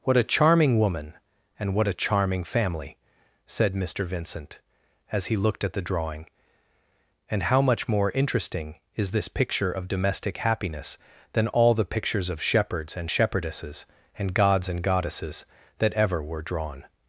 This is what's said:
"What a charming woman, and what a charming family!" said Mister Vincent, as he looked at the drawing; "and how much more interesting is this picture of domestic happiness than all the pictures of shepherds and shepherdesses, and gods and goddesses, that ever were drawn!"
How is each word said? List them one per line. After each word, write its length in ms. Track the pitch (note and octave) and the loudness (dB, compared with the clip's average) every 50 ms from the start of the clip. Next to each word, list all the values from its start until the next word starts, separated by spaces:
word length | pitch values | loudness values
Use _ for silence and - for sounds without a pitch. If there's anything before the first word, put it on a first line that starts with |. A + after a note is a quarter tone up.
| _ | _
"What 140 | C3+ B2+ | 4 4
a 60 | B2+ A2+ | 4 4
charming 560 | - - - D3+ D#3 E3+ E3+ D#3 C3+ A#2+ A2 | 2 2 4 6 6 6 6 4 4 4 4
woman, 340 | A2 G2+ E2+ D#2 D2+ D2+ - - _ _ _ _ _ _ _ - | 4 2 0 -2 -8 -10 -16 -20 _ _ _ _ _ _ _ -6
and 160 | G#2+ G2 F#2+ | -4 -2 0
what 120 | G#2 A2 | 2 0
a 60 | G2+ F#2 | 0 0
charming 500 | - - - G#2+ G2+ G2 F#2+ F#2 F#2 F2 | -2 -2 0 2 2 2 2 0 -2 -4
family!" 540 | - - A#2+ G#2+ F#2 E2+ D#2+ D2 D2 - _ _ _ _ _ _ _ _ _ _ | -2 0 0 0 0 -2 -4 -8 -10 -14 _ _ _ _ _ _ _ _ _ _
said 300 | - - - A2+ G2+ F#2 | -6 0 0 0 2 2
Mister 280 | G2 F#2 F2+ - - G2 | 0 -2 -2 -2 -2 -2
Vincent, 540 | E2+ F#2 F2 E2+ - - D#2+ D2+ - - - _ _ _ _ _ _ _ _ _ _ | -4 -4 -4 -4 -4 -4 -6 -8 -12 -16 -18 _ _ _ _ _ _ _ _ _ _
as 160 | - G#2 - | 0 0 2
he 100 | - A2+ | 2 2
looked 260 | G2+ G2 A2 G#2 _ - | 2 2 0 0 _ -4
at 100 | F#2+ - | -4 -2
the 80 | G2+ | -4
drawing; 440 | F2+ - F#2+ E2+ D#2+ D#2+ D2+ D#2 D#2+ _ _ _ _ _ _ _ _ _ _ _ _ _ _ _ _ _ _ _ _ _ | -4 -2 -2 -2 -2 -4 -6 -8 -12 _ _ _ _ _ _ _ _ _ _ _ _ _ _ _ _ _ _ _ _ _
"and 140 | A2 G2+ F2 | -2 -2 0
how 180 | F2+ B2+ C3+ | 2 2 4
much 260 | C#3 C3 A#2+ - - | 4 4 2 0 0
more 220 | - A2 G#2 G2 G2+ - | 0 2 2 2 0 0
interesting 640 | C3 C#3 C3+ - A2+ - - - F2 D#2 D#2 D#2+ - _ _ _ | 0 -2 0 0 0 -2 0 -2 -4 -6 -8 -12 -16 _ _ _
is 160 | - G#2 F#2 | -2 -2 0
this 160 | G2 G#2+ - | 0 0 -2
picture 440 | - _ - C3 - - - G2+ F#2 | -2 _ -2 -2 -2 0 -2 -2 -2
of 160 | - F#2+ F2+ | -2 -4 -4
domestic 500 | F2+ G2+ F#2 F#2+ G2 F#2+ - - G2+ - | -4 -2 0 0 0 0 0 -2 -4 -6
happiness 600 | - - A2+ A2+ - G#2 E2+ D#2 D2 D2 - - - _ - - - _ _ - | -2 -2 -2 0 0 -4 -6 -6 -6 -4 -6 -6 -6 _ -20 -20 -20 _ _ -2
than 140 | A#2 A2 A2+ | 0 0 2
all 260 | - A#2+ A#2 A#2+ A#2 | 2 4 6 6 6
the 100 | A2 G2+ | 4 0
pictures 460 | - - A2+ - - - G#2 F2+ F2 | -2 -2 -4 -4 -2 -2 -2 -2 -2
of 100 | F2 D#2 | -4 -4
shepherds 560 | - - - A2 G#2 - - E2 D#2 - - | -2 2 2 2 2 0 -4 -6 -6 -6 -6
and 140 | F2+ - - | -6 -4 -4
shepherdesses, 760 | - - A2+ A2 - F#2+ D#2+ D#2+ - - - D2+ D2+ - - _ _ _ _ _ _ | 2 2 2 2 2 -2 -2 -2 -4 -4 -4 -4 -8 -8 -10 _ _ _ _ _ _
and 160 | - G2+ F#2+ F2+ | -4 -4 -2 2
gods 360 | - G2+ G2 G2 F#2+ F2+ F#2 | 2 4 4 4 4 2 0
and 140 | F2 F2+ F2 | -2 -2 0
goddesses, 600 | G2 F#2 F#2 F2 D#2 - - F2+ D#2 D2 - - _ _ _ - _ _ _ | 0 0 0 0 -2 -4 -4 -4 -4 -4 -6 -6 _ _ _ -20 _ _ _
that 120 | A2+ A2 - | 0 0 2
ever 300 | G#2+ G#2+ F#2+ F2+ D#2+ D2 | 2 2 2 0 -4 -4
were 180 | D#2 D#2+ D#2+ | -4 -6 -6
drawn!" 440 | D#2+ - F2+ E2 D#2+ D2+ C#2 C2 - - _ _ _ | -4 -4 -4 -4 -4 -4 -8 -12 -16 -20 _ _ _